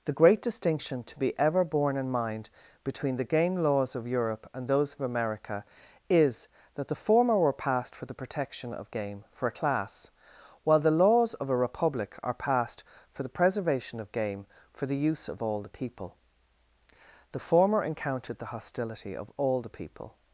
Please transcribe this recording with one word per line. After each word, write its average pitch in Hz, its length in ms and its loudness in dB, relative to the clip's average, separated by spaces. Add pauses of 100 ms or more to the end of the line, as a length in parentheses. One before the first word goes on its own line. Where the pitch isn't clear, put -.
The 147 80 -2
great 170 280 8
distinction 151 640 -2
to - 160 -12
be 131 180 0
ever 160 260 2
borne 147 320 0
in 135 140 -2
mind 113 400 -4 (340)
between 131 340 -2
the 120 120 -4
game 175 280 2
laws 143 380 2
of 120 120 -6
Europe 120 440 -2
and 127 160 -8
those 139 280 2
of - 60 -8
America 113 640 -2 (460)
is, 156 380 4 (260)
that 143 140 -6
the 151 80 -2
former 233 420 4
were 156 160 4
passed 127 420 -2
for - 120 -10
the 123 80 -10
protection 127 580 -6
of - 160 -8
game 104 400 -6
for - 180 -4
a 117 100 -4
class, 120 540 -2 (540)
while 156 160 6
the 156 180 4
laws 220 360 4
of 135 160 -6
a 127 80 2
republic 127 680 -2
are 123 100 -4
passed 127 480 -2 (280)
for - 140 -10
the 127 120 -10
preservation 175 640 0
of 104 140 -8
game 101 320 -4 (260)
for - 140 -4
the 139 100 -2
use 151 320 -2
of 92 140 -8
all 107 200 -2
the - 140 -14
people. 110 400 -10 (1160)
The 131 120 -8
former 190 380 4
encountered 135 540 -6
the 113 160 -10
hostility 113 600 -8
of 104 220 -10
all 131 260 -2
the 117 140 -14
people - 420 -14 (160)